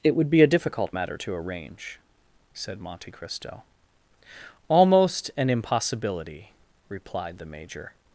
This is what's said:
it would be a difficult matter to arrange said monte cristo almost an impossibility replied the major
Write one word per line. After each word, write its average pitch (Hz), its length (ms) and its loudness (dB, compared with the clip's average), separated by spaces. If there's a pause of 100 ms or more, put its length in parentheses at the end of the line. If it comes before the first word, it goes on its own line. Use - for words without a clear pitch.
it 147 120 4
would 156 140 0
be 160 120 6
a 151 60 10
difficult 139 480 -2
matter 90 240 -4
to - 180 -8
arrange 85 640 -10 (540)
said - 260 -12
monte 90 320 -14
cristo - 540 -14 (1040)
almost 185 720 6
an 131 100 2
impossibility 107 1040 -2 (380)
replied 90 480 -10
the 85 80 -12
major 78 500 -14 (180)